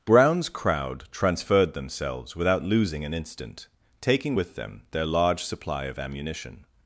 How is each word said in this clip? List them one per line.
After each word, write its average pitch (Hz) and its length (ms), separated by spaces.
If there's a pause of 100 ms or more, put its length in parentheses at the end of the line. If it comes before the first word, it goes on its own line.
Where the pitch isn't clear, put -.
'Brown's 143 460
crowd 67 640
transferred 92 640
themselves 67 600
without 87 280
losing 90 420
an 73 80
instant, 78 540 (340)
taking 135 340
with 95 220
them 52 360
their 80 160
large 85 360
supply 69 420
of 65 120
ammunition. 69 720 (200)